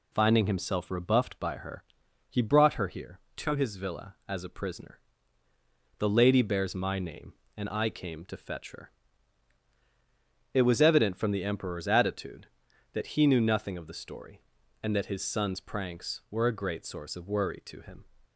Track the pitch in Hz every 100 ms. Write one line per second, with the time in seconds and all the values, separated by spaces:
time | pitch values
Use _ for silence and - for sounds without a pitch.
0 | _ - 110 113 101 92 - 92 - 90
1 | 87 107 - - 85 73 73 - _ _
2 | _ _ _ 127 107 147 147 - 95 -
3 | 62 92 _ - - 143 131 95 95 85
4 | 95 _ - 95 87 - 98 - - -
5 | _ _ _ _ _ _ _ _ _ _
6 | 104 107 127 131 107 98 95 95 95 95
7 | 90 - 87 _ _ - 104 104 110 -
8 | 90 80 90 90 - 78 - - - _
9 | _ _ _ _ _ _ _ _ _ _
10 | _ _ _ _ _ 131 123 117 151 156
11 | 104 92 104 98 98 101 92 87 92 113
12 | 104 - 71 57 - _ _ _ _ 110
13 | - - 147 127 110 107 - 90 80 -
14 | - 67 - 101 _ _ _ _ 110 104
15 | - 98 - 107 101 95 - 104 95 87
16 | - - _ 110 117 107 95 82 - 82
17 | 73 90 87 101 95 - - - - 92
18 | - - _